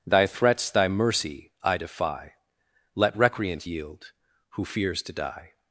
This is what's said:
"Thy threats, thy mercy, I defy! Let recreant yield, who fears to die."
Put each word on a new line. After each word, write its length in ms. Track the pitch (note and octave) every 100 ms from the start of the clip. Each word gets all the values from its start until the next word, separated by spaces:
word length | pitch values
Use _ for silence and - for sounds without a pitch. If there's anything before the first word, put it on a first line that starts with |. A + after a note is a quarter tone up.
"Thy 200 | - G2
threats, 460 | G2 - B2 B2 -
thy 160 | G#2+ F#2+
mercy, 640 | G2 A#2 G#2+ D#2+ C#2+ - _
I 160 | - F2
defy! 580 | E2 - E2 C#2 - _ _ _ _ _ _ -
Let 200 | G#2 G#2
recreant 500 | B2 - G2 D#2+
yield, 480 | F2+ E2 D2+ D2+ - _ _ _ _
who 140 | -
fears 360 | F#2+ A2+ G2 D#2+
to 100 | -
die." 400 | E2 C#2+ C#2 - _ _